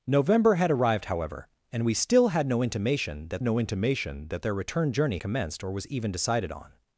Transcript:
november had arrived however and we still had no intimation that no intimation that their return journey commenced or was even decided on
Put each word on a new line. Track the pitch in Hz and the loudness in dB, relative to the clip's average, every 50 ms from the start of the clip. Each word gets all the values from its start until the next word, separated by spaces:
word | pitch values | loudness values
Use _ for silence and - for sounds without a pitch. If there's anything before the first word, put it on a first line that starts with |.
| _ | _
november | - 135 143 135 151 214 233 214 226 202 | 2 2 2 4 4 4 6 6 6 6
had | 165 180 170 | 6 4 2
arrived | 151 123 127 117 110 101 - | 4 4 4 4 2 2 0
however | - 92 85 80 76 69 71 - _ _ _ _ _ | -2 -2 -2 -2 -4 -6 -10 -12 _ _ _ _ _
and | - 113 117 | -4 0 0
we | 117 110 | 2 2
still | - - - 233 247 247 214 | 0 0 4 4 4 4 4
had | 160 170 143 | 2 0 0
no | 135 123 117 | 2 0 0
intimation | 127 113 - 110 101 120 143 135 - - 73 73 80 82 | 0 0 -2 -2 0 0 0 -2 -2 -6 -8 -10 -8 -8
that | - 92 | -6 -2
no | 123 120 110 | 0 0 0
intimation | 120 113 - 104 92 101 131 139 - - 82 71 71 76 78 | 0 0 -2 -2 0 0 0 0 -2 -4 -8 -8 -10 -8 -8
that | - 87 | -8 -4
their | - 113 101 | -2 -2 -2
return | 98 92 - - 165 165 147 | -2 -4 -4 -2 -2 0 0
journey | 107 131 151 143 98 | 2 0 0 0 -2
commenced | 82 - 98 110 135 98 80 - - - | -2 -4 -4 -2 -2 -4 -4 -6 -8 -8
or | 95 | -6
was | 95 98 98 | -6 -6 -6
even | - 147 127 110 107 | -6 -6 -4 -4 -4
decided | 90 87 - - 117 117 101 80 | -4 -4 -2 -2 -2 -2 -2 -4
on | 78 73 - - - _ _ _ _ | -8 -12 -14 -18 -20 _ _ _ _